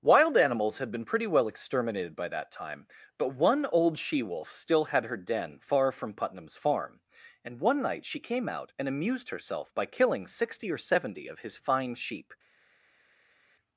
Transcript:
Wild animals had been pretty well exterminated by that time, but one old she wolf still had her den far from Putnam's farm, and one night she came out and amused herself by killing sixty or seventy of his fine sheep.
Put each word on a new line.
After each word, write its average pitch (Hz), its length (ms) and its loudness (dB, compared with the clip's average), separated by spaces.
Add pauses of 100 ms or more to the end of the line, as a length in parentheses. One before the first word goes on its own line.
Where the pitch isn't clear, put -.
Wild 269 320 8
animals 117 440 4
had 123 120 -4
been 117 140 -6
pretty 226 220 -2
well 143 200 4
exterminated 104 680 -2
by 87 120 -4
that 80 220 -6
time, 76 380 -12 (320)
but 135 160 0
one 240 320 4
old 165 320 4
she 139 240 0
wolf 87 280 -6
still 156 340 2
had 135 200 2
her 117 100 -4
den 90 440 -4
far 135 320 2
from 107 240 -8
Putnam's 90 420 -8
farm, 90 440 -2 (420)
and 123 160 -12
one 254 240 2
night 95 200 -4
she - 160 -6
came 233 300 -4
out 76 300 -8
and 139 80 -2
amused 170 420 -4
herself 82 460 -6
by 104 100 0
killing 156 400 0
sixty - 460 -6
or 151 80 -2
seventy 98 480 -2
of 80 140 -14
his 104 140 -6
fine 131 380 -2
sheep. - 400 -8 (1400)